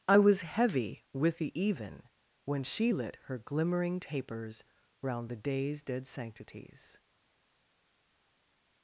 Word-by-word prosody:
I 195 +1 +10
was 205 -1 +9
heavy 165 - +1
with 160 +4 +2
the 155 -3 -2
even, 185 - -2 0.4
When 140 -1 -1
she 225 - +3
lit 220 - -1
her 130 -2 -6
glimmering 175 +7 0
tapers 115 -8 -6 0.4
Round 120 -3 -3
the 120 - -6
day's 140 +5 -2
dead 130 -2 -5
sanctities. 115 -5 -10
140 Hz, 115 wpm, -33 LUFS, 125-175 Hz, 0.4 s, I